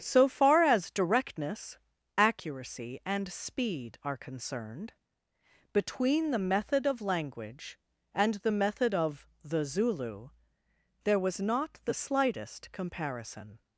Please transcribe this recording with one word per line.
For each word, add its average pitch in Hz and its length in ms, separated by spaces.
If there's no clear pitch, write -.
So 262 260
far 294 360
as 240 260
directness, 185 880
accuracy 135 880
and 196 260
speed 156 680
are 143 160
concerned, 127 760
between 285 580
the 240 80
method 208 480
of 247 160
language 139 720
and 214 240
the 214 160
method 208 460
of 160 320
The 151 220
Zulu, 139 640
there 208 160
was 185 220
not 240 440
the - 100
slightest 262 760
comparison. 123 880